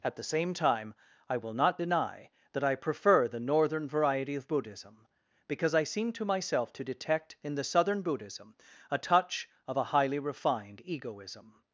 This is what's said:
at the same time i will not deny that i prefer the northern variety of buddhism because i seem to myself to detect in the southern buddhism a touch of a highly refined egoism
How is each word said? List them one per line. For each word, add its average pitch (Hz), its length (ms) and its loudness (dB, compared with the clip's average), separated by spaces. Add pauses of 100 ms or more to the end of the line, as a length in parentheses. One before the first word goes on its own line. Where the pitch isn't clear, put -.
at 127 120 -4
the - 80 -10
same 170 300 -2
time 113 400 0 (360)
i 127 80 0
will 113 160 -6
not 156 260 2
deny 147 540 -2 (220)
that 135 100 -2
i 139 120 2
prefer 151 520 4
the 117 120 -6
northern 151 480 2
variety 139 480 0
of 135 120 -6
buddhism 110 600 -6 (400)
because 156 280 0
i 156 80 6
seem 226 300 -2
to 220 120 -6
myself 180 480 -2
to 135 120 -8
detect 156 580 -4
in 147 120 -6
the 139 80 -2
southern 196 380 2
buddhism 107 540 -8 (360)
a 139 80 0
touch - 520 2 (180)
of 135 120 -2
a 127 80 0
highly 139 340 2
refined 123 680 -2
egoism 107 760 -10 (140)